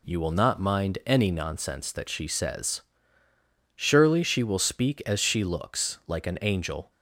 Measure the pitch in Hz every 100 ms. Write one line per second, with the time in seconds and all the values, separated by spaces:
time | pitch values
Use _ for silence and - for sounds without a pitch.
0 | - 85 80 85 123 - 95 98 98 92
1 | - 131 101 82 78 87 - 69 - -
2 | - - 78 - 69 - - - _ _
3 | _ _ _ _ _ _ _ - - 143
4 | 156 165 170 - 113 95 - - 127 143
5 | - 104 - 113 92 85 - - - -
6 | - 82 90 90 104 95 85 71 - _